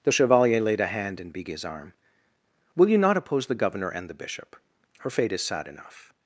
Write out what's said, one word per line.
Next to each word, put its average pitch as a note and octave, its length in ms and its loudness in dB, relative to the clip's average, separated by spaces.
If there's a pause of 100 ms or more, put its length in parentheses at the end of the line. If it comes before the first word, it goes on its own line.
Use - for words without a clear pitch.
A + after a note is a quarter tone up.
The C#3 80 2
Chevalier B2 500 4
laid G#2+ 180 0
a G2+ 80 0
hand G2+ 320 -8
in F2+ 120 -14
Bigot's E2 340 -10
arm. D#2+ 280 -12 (800)
"Will F#3 140 6
you A3 80 4
not G3 200 4
oppose C#3 300 -2
the B2+ 80 -2
Governor F#2+ 340 -2
and F2 200 -10
the E2 40 -14
bishop? - 420 -14 (440)
Her C3+ 100 -8
fate A#2 220 0
is F#2 120 -4
sad D#2 240 -6
enough." - 460 -20 (120)